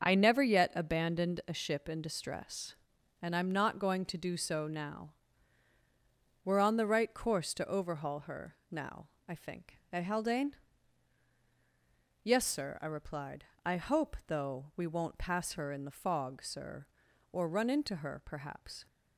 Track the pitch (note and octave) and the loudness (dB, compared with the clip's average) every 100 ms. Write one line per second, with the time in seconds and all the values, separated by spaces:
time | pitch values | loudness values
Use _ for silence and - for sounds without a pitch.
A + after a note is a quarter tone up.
0 | F3+ F#3+ G#3 A#3+ C4+ G3 D#3 E3+ D#3 D#3+ | 6 8 8 8 6 8 6 2 0 2
1 | E3 E3+ F3 E3+ - D#3+ - D3 - D#3+ | 2 2 0 -2 -6 -6 -2 -2 -2 -6
2 | D#3+ - - - - - - - _ _ | -6 -6 -6 -8 -8 -10 -10 -14 _ _
3 | _ _ E3+ F3 F#3 F#3+ G#3+ - G3 F#3 | _ _ -2 0 2 2 2 2 0 0
4 | F#3 E3+ F3+ F3 - D#3+ D3+ D#3 D3 - | -2 -4 -4 -2 -2 -2 -2 -4 -6 -10
5 | D3+ _ _ _ _ _ _ _ _ _ | -16 _ _ _ _ _ _ _ _ _
6 | _ _ _ _ F#3+ G3 G3+ A3+ G#3+ A3 | _ _ _ _ 2 4 6 4 4 4
7 | A3+ - A#3 G3+ D3+ - - G3 F3 D#3+ | 2 0 2 2 0 -4 -2 0 -2 -4
8 | D3+ D3 D#3+ C3+ - _ _ D#3+ C3+ - | -4 -6 -8 -10 -10 _ _ -8 -8 -10
9 | - _ - E3 - - - - _ F3 | -18 _ -12 -10 -10 -14 -16 -20 _ -6
10 | F3 G#3+ A3 A#3+ C#4+ - _ _ _ _ | -2 -2 0 0 0 -4 _ _ _ _
11 | _ _ _ _ _ _ _ _ _ _ | _ _ _ _ _ _ _ _ _ _
12 | _ _ G#3+ B3 - - C#3 - D#3 D3+ | _ _ 4 4 4 -4 -6 -6 -6 -8
13 | - D3+ C#3 D3 - _ F3 F3+ - D4+ | -6 -8 -6 -12 -16 _ -2 -2 2 2
14 | D4+ - - D#3 C#3 C3 D3 - E3+ E3+ | 2 -4 -4 -2 -2 -6 -8 -4 -2 -2
15 | E3 - - F3 - E3+ C#3+ C#3+ C#3 - | -4 -4 -2 -2 -2 -6 -6 -6 -8 -6
16 | F#3+ D#3+ C3 C3 - - C3 - C#3 _ | -2 0 -2 -8 -10 -10 -10 -12 -14 _
17 | _ _ _ F3+ E3+ F#3 A#3 C#4+ - E3+ | _ _ _ -2 0 2 2 0 0 -4
18 | C#3+ C3+ - D3 C#3 - - - - _ | -6 -8 -10 -10 -10 -14 -14 -16 -16 _
19 | _ | _